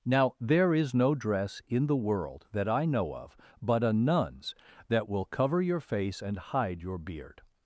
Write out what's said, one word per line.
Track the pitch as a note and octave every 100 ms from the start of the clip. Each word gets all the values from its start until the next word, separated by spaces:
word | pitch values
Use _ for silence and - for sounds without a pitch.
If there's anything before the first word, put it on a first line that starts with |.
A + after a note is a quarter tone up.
Now, | A#2+ C3+ B2+ -
there | A2+ D#3+ F#3
is | D#3+ D3
no | B2 B2+
dress | D3 G#2+ G2 G2+ - -
in | A#2+
the | C#3+
world | C#3 G#2+ G2+ D2+ C2+ -
that | G#2 G2+
I | A#2
know | D#3+ B2+ E2
of | B1+ - - - _
but | G#2 A#2
a | A#2
nun's | A2 B2 E3+ F2 C2 - - - - -
that | A2+ A2
will | G2+
cover | F#2 - C3+ F3
your | F3+ F3
face | - G#2+ G2 -
and | G2+ G2
hide | - C#3 G#2 F2
your | F2+ F#2
beard. | D#2 D#2 C2 - - _